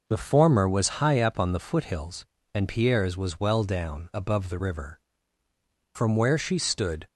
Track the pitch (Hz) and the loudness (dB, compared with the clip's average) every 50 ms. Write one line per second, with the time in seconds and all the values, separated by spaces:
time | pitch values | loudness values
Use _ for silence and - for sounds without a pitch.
0 | _ _ 110 - - - - 143 156 165 143 104 95 92 95 98 95 - - - | _ _ -4 -4 -2 4 6 6 8 8 6 6 4 4 2 0 0 0 -2 0
1 | 143 151 143 123 117 113 - - 92 90 90 90 - - - - - - 92 78 | 0 2 2 2 2 0 0 0 0 0 0 -4 -4 -2 -4 -4 -2 -2 -6 -6
2 | 76 85 90 - - _ _ _ _ _ - 104 98 - - 117 113 127 123 110 | -6 -10 -12 -16 -18 _ _ _ _ _ -4 -4 -2 -2 0 0 2 2 2 2
3 | 95 92 87 92 95 90 80 - 101 104 110 113 107 95 101 90 85 80 73 76 | 0 0 -2 -4 -6 -6 -4 -2 0 0 2 0 0 0 -2 -2 -2 -6 -8 -10
4 | 82 - - 107 92 - 107 104 92 90 90 87 95 95 87 82 69 71 80 _ | -12 -10 -10 -8 -2 -2 -2 -2 -2 -4 -6 -4 -4 -4 -4 -6 -10 -12 -14 _
5 | _ _ _ _ _ _ _ _ _ _ _ _ _ _ _ _ _ _ _ - | _ _ _ _ _ _ _ _ _ _ _ _ _ _ _ _ _ _ _ -2
6 | 120 110 110 110 113 127 156 156 - - 185 175 - - - - 107 87 80 78 | 0 2 2 2 2 2 2 0 0 -2 -2 -2 -2 -4 -2 -2 -2 -2 -4 -6
7 | - _ _ | -10 _ _